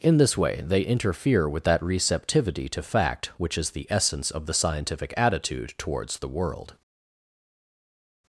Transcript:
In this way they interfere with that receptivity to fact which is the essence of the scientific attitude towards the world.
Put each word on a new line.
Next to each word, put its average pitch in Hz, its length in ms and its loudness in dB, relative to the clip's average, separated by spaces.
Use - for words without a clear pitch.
In 165 160 6
this 143 180 6
way 78 300 0
they 95 160 4
interfere 107 640 2
with 73 180 -2
that 82 180 4
receptivity 87 840 0
to - 120 -6
fact 76 560 -2
which 87 180 -4
is 82 140 -2
the - 220 -8
essence - 400 -2
of 78 160 -6
the 90 80 -4
scientific 76 640 -2
attitude 78 600 -2
towards 65 420 -6
the 71 80 -8
world. 76 480 -6